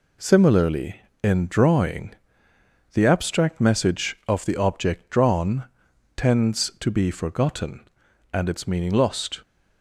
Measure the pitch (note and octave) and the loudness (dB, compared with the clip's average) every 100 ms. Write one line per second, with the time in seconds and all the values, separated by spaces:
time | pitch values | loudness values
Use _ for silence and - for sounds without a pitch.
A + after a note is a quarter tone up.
0 | _ _ - F#3+ F3+ G2+ E2 D2+ C#2 - | _ _ 2 6 6 6 2 -2 -8 -12
1 | _ _ G#2 F#2 F2 - C#3 E3 E2+ - | _ _ 0 0 0 2 4 4 0 -4
2 | - - _ _ _ _ _ _ _ - | -14 -20 _ _ _ _ _ _ _ 0
3 | A2 F3 - - D#3+ - A2+ A2 F#2+ F2+ | 2 2 0 -2 -2 2 0 2 0 -2
4 | - - - G2+ - G2 G2 - F#2 E2+ | -6 -10 -4 -4 -2 -2 -2 -2 -4 -4
5 | _ B2 B2+ F2+ F2 B2+ - _ _ _ | _ 0 2 2 -2 -4 -8 _ _ _
6 | _ - B2+ A#2+ A2+ A2 - _ B2 A2 | _ -4 0 2 0 -2 -8 _ -4 -2
7 | F#2 - E2 - D3 - D2+ E2+ _ _ | -2 -2 -6 -2 -4 -4 -10 -10 _ _
8 | _ _ _ G2 F2+ E2+ - F2+ F2 G#2+ | _ _ _ -4 -4 -4 -4 -2 0 0
9 | B2+ - - - _ _ _ _ | 0 -2 -10 -12 _ _ _ _